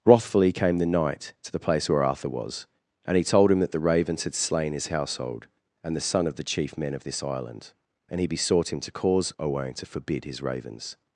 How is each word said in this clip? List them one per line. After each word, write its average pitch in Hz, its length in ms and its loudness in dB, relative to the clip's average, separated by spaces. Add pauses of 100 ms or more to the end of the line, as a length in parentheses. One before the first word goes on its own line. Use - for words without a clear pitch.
Wrathfully 107 480 6
came 90 260 0
the 87 80 0
knight 82 480 -2 (100)
to - 80 -14
the 85 80 -4
place 80 280 0
where 73 160 2
Arthur 67 260 -2
was, 58 360 -8 (400)
and 92 100 -2
he 90 80 4
told 101 280 6
him 95 80 6
that 90 120 0
the 80 80 -2
Ravens 82 440 2
had 80 100 -6
slain 78 400 -2
his 71 140 -6
household 65 600 -6 (360)
and 80 120 -4
the 78 60 -2
son 90 240 0
of 78 120 -4
the 78 60 -8
chief - 340 -4
men 71 160 -4
of 67 100 -8
this - 180 -8
Island, 62 520 -8 (360)
and 90 100 -4
he 90 80 0
besought 82 440 0
him 78 80 -6
to - 120 -10
cause 92 460 0
Owain 69 380 -4
to - 100 -10
forbid 71 400 -6
his 67 160 -10
Ravens. 62 560 -8 (180)